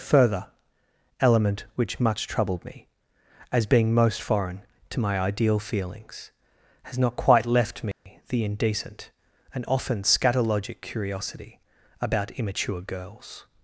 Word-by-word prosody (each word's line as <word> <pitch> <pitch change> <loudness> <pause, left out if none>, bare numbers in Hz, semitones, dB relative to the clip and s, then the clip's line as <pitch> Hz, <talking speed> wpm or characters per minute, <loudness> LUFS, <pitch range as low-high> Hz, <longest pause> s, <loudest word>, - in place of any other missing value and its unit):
Further, 125 -8 +4 0.7
element 110 -5 +4
which 120 - -2
much 110 -4 +1
troubled 95 -5 -2
me, - - -14 0.6
as 120 -3 +2
being 115 0 +4
most 115 -1 +3
foreign 100 -3 -2 0.2
to - - -4
my 100 -4 0
ideal 105 +3 +1
feelings, 105 0 -7 0.5
has - - -10
not 125 -2 +1
quite 120 -3 +6
left 120 -2 +1
me 100 -2 -9
the 120 -3 -1
indecent 105 +1 -3 0.4
and 125 - -4
often 125 -5 -1
scatologic 115 -2 +3
curiosity 100 -3 -7 0.4
about 100 -3 -1
immature 100 -4 -3
girls. 95 +3 -11
110 Hz, 125 wpm, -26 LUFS, 100-120 Hz, 0.7 s, quite